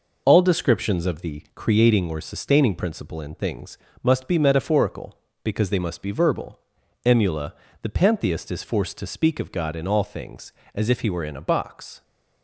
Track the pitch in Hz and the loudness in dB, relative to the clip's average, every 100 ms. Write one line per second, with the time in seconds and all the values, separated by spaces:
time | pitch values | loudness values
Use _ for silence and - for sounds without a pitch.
0 | _ _ - 165 180 160 - 113 - 90 | _ _ 6 6 6 0 2 0 0 0
1 | 87 80 85 73 _ - - 107 117 104 | -2 -4 -8 -10 _ -6 0 4 4 4
2 | 85 80 - - - 143 131 87 87 80 | 0 -6 -8 -10 0 2 2 0 -6 -8
3 | - 80 73 78 92 62 - - _ _ | -10 -8 -8 -6 -6 -6 -14 -18 _ _
4 | 120 131 - 175 143 135 - 151 104 - | 0 0 0 2 4 2 2 2 2 -2
5 | - _ _ _ 113 101 98 95 87 - | -14 _ _ _ -6 -2 0 0 -2 -4
6 | 98 113 165 92 - - _ _ _ _ | -6 0 0 0 -8 -16 _ _ _ _
7 | 120 120 101 78 73 - _ _ 110 - | 2 4 4 0 -6 -10 _ _ -6 2
8 | 190 220 95 82 - 87 - 107 92 - | 2 2 0 -2 -4 -8 -2 -2 -2 -6
9 | 92 - 160 - 92 90 80 80 87 107 | -10 0 0 0 -6 -4 -4 -4 -2 0
10 | 98 82 55 57 - _ _ - 107 123 | -2 -8 -12 -14 -20 _ _ -4 -2 0
11 | 107 87 76 71 85 156 - - - - | -2 -2 -6 -6 -2 -2 -4 -14 -18 -20
12 | _ _ _ _ | _ _ _ _